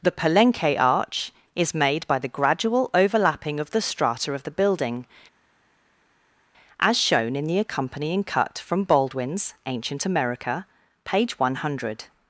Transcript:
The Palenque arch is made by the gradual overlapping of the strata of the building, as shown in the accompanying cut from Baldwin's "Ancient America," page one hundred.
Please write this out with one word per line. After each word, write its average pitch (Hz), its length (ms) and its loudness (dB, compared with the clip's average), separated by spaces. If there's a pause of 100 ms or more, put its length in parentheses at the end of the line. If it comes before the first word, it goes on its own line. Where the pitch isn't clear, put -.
The 175 80 4
Palenque 170 680 2
arch - 520 0 (240)
is 170 200 -2
made 147 320 0
by 139 100 2
the 131 140 -4
gradual 220 600 0
overlapping 180 680 2
of 151 100 -4
the 220 120 0
strata 127 520 -2
of 139 100 -8
the - 140 -8
building, 143 480 0 (1700)
as 233 180 4
shown 123 380 2
in 143 120 -2
the 175 120 2
accompanying 156 640 -2
cut - 360 -2
from 190 260 -2
Baldwin's 135 680 0 (120)
"Ancient 131 400 -6
America," 139 640 -2 (360)
page 226 360 -2
one 131 160 0
hundred. 127 500 -6 (240)